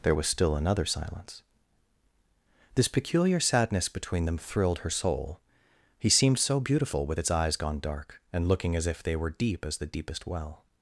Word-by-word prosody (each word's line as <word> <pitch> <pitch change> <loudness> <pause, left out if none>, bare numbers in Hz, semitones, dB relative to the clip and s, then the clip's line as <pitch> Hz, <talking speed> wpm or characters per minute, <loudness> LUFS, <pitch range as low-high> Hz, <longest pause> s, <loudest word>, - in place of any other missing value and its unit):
There 80 - +4
was 75 0 0
still 80 -5 +2
another 90 +7 0
silence. - - -5 1.3
This - - +5
peculiar 175 +1 +2
sadness 115 - +3
between 85 -2 -4
them 80 0 -2
thrilled 90 +3 -1
her - - -6
soul. - - -2 0.6
He - - 0
seemed 130 -2 +7
so 140 +1 +3
beautiful 135 - 0
with 80 +2 -3
its 85 +1 +1
eyes 80 -2 +1
gone 75 -2 -5
dark, 75 0 -9
and 85 -1 -1
looking 90 -3 +1
as 80 0 -1
if 85 -1 -3
they 80 - -2
were 80 +1 -3
deep 95 -2 -3
as 75 0 -4
the 75 - -7
deepest 75 +1 -9
well. 80 -3 -9
85 Hz, 185 wpm, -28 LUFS, 80-105 Hz, 1.3 s, seemed